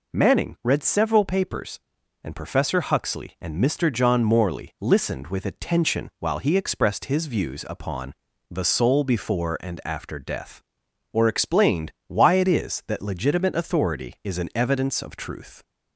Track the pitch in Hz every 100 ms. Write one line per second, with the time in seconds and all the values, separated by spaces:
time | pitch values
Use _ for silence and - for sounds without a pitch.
0 | _ 92 185 240 85 - 117 147 - -
1 | 220 220 196 190 185 - - - _ _
2 | _ _ - - 76 131 143 185 - 139
3 | - 80 55 _ 85 78 131 - 165 117
4 | 123 123 110 113 101 65 - _ 110 208
5 | - 71 69 95 101 - - 170 160 85
6 | - _ 82 76 113 190 190 - 107 -
7 | - 147 160 113 76 71 69 87 - 69
8 | 65 - _ _ _ 92 87 - 120 139
9 | 135 117 - 92 85 82 90 87 - 80
10 | - 73 67 67 - - _ _ _ _
11 | _ 110 113 - - 180 190 87 78 _
12 | _ 95 139 190 185 135 62 - - 107
13 | 104 92 120 170 180 - - 165 95 71
14 | 62 - 104 87 87 117 120 131 135 -
15 | - - - - - - _ _ _